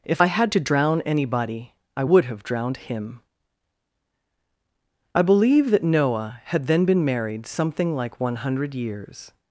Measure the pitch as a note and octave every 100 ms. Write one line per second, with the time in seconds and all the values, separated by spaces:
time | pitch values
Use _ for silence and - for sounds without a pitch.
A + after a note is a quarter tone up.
0 | - E3 G3+ F3+ A3+ G3+ C#3 C#3+ D3+ D#3+
1 | - D3+ C3+ A#2+ A2+ A2+ A#2+ _ _ -
2 | C3+ F#3 B2+ G#2+ - A#2+ B2 C3 - A2+
3 | G#2+ A#2+ _ _ _ _ _ _ _ _
4 | _ _ _ _ _ _ _ _ _ _
5 | _ E3+ F3+ G3+ A#3 D4 C#4 G#3 E3 D#3+
6 | C#3 A2 A2 A#2+ - E3 C3+ D#3+ F#3 F#3+
7 | D3 B2 A2 A2 A#2 - D#3+ D3 E3+ D3
8 | A#2+ - B2 A#2+ C3 C3 C#3+ C3+ A#2 G#2
9 | - - - _ _